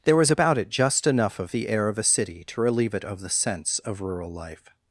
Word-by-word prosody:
There 155 - +5
was 160 -1 +5
about 155 0 +4
it - - -3
just 135 +3 +2
enough 115 -9 +1
of 90 -1 -9
the 115 - -4
air 105 -1 0
of 105 - -6
a 110 - -3
city 85 -3 +2
to 115 - -7
relieve 120 -2 0
it 100 - -5
of 100 -2 -10
the 95 - -11
sense - - 0
of 100 -3 -9
rural 90 -3 -8
life. 80 -2 -15
105 Hz, 255 wpm, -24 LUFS, 95-120 Hz, -, There